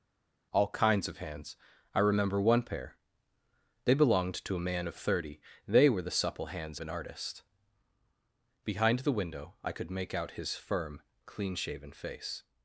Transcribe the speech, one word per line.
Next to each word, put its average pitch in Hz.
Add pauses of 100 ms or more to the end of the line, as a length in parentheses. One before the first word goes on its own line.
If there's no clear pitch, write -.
(520)
All 101
kinds 107
of 80
hands! 78 (380)
I 98
remember 101
one 117
pair. 67 (840)
They 123
belonged 101 (100)
to 95
a 87
man 87
of -
thirty, 82 (280)
they 123
were 101
the 85
supple -
hands 78
an 80
artist. - (1200)
Behind 113
the 139
window 85
I -
could 82
make 92
out 85
his 80
firm, 78 (240)
clean 95
shaven 73
face. - (220)